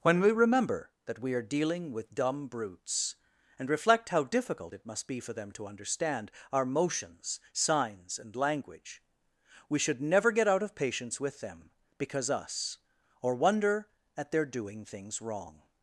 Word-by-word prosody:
When 170 +1 +7
we 205 +3 +8
remember 235 +1 +4 0.2
that 115 - -7
we 130 +1 -2
are 120 - 0
dealing 155 +7 -1
with 110 0 -8
dumb 135 +2 0
brutes, 110 -8 -2 0.4
and 130 +1 -6
reflect 225 +10 +5
how 165 -4 +3
difficult 245 - -2
it 100 - -15
must 110 +4 -6
be 130 -2 -4
for 120 0 -8
them 105 -3 -9
to 105 -1 -10
understand 105 - -3 0.2
our 135 -1 +3
motions, 135 - -1
signs 90 -3 +1
and 110 +1 -15
language, 140 0 -3 0.7
we 150 -1 +1
should 145 -3 +1
never 195 +10 +6
get 225 -1 +4
out 195 0 +5
of 205 -1 -5
patience 125 -4 -2
with 140 0 -4
them 85 -7 -12 0.3
because - - -2
us, - - -2 0.4
or 125 0 +1
wonder 205 +7 +3 0.3
at 145 0 -6
their 155 -1 +3
doing 110 -5 -8
things 105 +1 -8
wrong. 95 -9 -9
135 Hz, 165 wpm, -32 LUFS, 110-170 Hz, 0.7 s, we